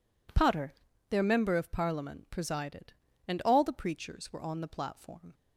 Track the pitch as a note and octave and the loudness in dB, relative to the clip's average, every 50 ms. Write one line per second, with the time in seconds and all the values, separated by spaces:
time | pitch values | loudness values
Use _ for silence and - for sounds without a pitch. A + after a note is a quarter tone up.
0 | _ _ _ _ _ - - - D#4 C#4 - D#3+ C#3 - - _ _ _ _ _ | _ _ _ _ _ 2 4 6 6 6 4 2 -4 -8 -10 _ _ _ _ _
1 | _ _ A3 G3+ G3 G3+ A3 A#3 A3 G3+ F3+ E3+ D#3+ - - - E3+ E3+ D#3+ D3+ | _ _ 0 2 4 4 4 2 4 2 0 0 0 -2 -4 -2 -2 -2 -2 -4
2 | C#3+ C#3+ D3 - - _ - - E3 - D#3+ D3 C#3+ C#3+ - E2+ - - _ _ | -6 -10 -12 -16 -16 _ -8 -8 -6 -4 -4 -6 -6 -8 -12 -16 -20 -20 _ _
3 | _ _ _ _ _ - F3+ F3 - A3+ B3 C#4 D4+ - C4 - - F3+ D#3+ - | _ _ _ _ _ -6 -6 0 4 6 6 6 6 2 -4 -4 -4 -6 -4 -4
4 | - - - - - - - - - D#3+ D#3+ E3 E3 D#3 - - C#3+ C3+ - - | -10 -14 -12 -14 -14 -12 -12 -10 -8 -6 -6 -6 -8 -8 -8 -8 -8 -8 -8 -14
5 | - - - E3 E3+ E3+ D#3+ _ _ _ _ | -18 -18 -18 -18 -18 -20 -20 _ _ _ _